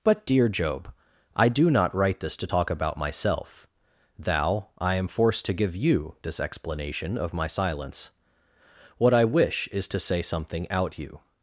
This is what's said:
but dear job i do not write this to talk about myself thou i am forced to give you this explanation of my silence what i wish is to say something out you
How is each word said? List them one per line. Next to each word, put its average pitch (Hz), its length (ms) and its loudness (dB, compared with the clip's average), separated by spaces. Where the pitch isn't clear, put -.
but 214 220 2
dear 127 240 6
job 76 420 -4
i 117 140 6
do 143 200 4
not 104 260 2
write 98 240 0
this - 180 -6
to - 100 -4
talk 87 240 0
about 80 280 -2
myself - 680 -4
thou 87 600 0
i 92 180 0
am 92 120 0
forced 113 380 0
to - 80 0
give 90 220 -2
you 95 460 0
this 78 180 -6
explanation 76 800 -6
of 85 160 -4
my 80 140 -2
silence 76 640 -4
what 120 160 6
i 117 120 6
wish 113 460 0
is 98 180 -2
to 95 100 -2
say 90 220 0
something 82 480 -4
out 92 280 -2
you - 220 -12